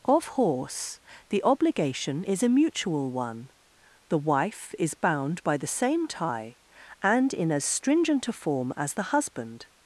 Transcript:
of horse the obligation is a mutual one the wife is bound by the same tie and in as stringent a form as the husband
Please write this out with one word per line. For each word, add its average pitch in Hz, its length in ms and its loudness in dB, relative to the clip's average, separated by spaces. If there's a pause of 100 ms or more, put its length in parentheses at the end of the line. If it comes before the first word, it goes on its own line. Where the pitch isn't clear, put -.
of 302 240 4
horse - 680 -2 (300)
the - 140 0
obligation 175 800 2
is 196 220 0
a 240 60 4
mutual 190 640 2
one 123 400 -6 (580)
the 165 80 2
wife 151 640 0
is 165 140 0
bound 151 500 0
by 147 140 0
the 147 100 -6
same 311 400 0
tie 120 500 -6 (440)
and 254 320 4
in 165 180 0
as 143 140 0
stringent 311 640 2
a 233 60 -4
form 135 440 -2
as 143 160 -4
the - 200 -4
husband 117 540 -4 (180)